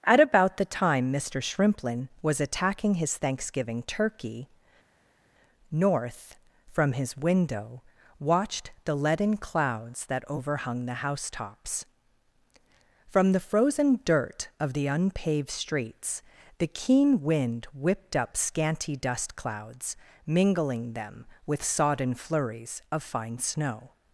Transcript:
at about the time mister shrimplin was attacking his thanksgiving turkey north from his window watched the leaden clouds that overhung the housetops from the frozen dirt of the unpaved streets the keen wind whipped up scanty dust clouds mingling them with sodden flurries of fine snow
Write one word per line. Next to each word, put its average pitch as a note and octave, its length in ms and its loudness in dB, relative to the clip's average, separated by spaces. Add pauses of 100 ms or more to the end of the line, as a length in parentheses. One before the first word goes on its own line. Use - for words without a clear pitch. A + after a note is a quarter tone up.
at A#3 160 8
about G3+ 380 6
the G3 80 2
time C3+ 460 2
mister C#3 300 -4
shrimplin C3 640 0 (160)
was D3+ 180 0
attacking G3 540 0
his E3 220 -2
thanksgiving B2 680 -4
turkey C3 680 -6 (1200)
north D#3 680 0 (340)
from C#3+ 220 2
his B2+ 240 -4
window C3 680 0 (380)
watched E3+ 500 0 (140)
the D3 100 0
leaden E3 400 2
clouds B2 720 -4
that B2+ 240 -4
overhung B2+ 560 -4
the A#2+ 180 -6
housetops - 840 -8 (1200)
from F#3+ 240 6
the F#3 80 2
frozen C#4 640 4
dirt - 420 0 (100)
of C#3+ 160 -2
the C#3+ 140 0
unpaved D3+ 640 0
streets - 720 -6 (360)
the E3+ 80 0
keen C4+ 540 4
wind C3+ 520 0
whipped D3+ 420 -2
up B2 220 0
scanty D#3 580 -2
dust B2+ 400 -4
clouds A2 600 -8 (280)
mingling D3+ 680 2
them A2+ 320 -10 (200)
with D3 200 -2
sodden C#3 500 0
flurries A#2 680 -4 (120)
of D#3 100 -4
fine A#2 360 -6
snow B2+ 560 -4 (200)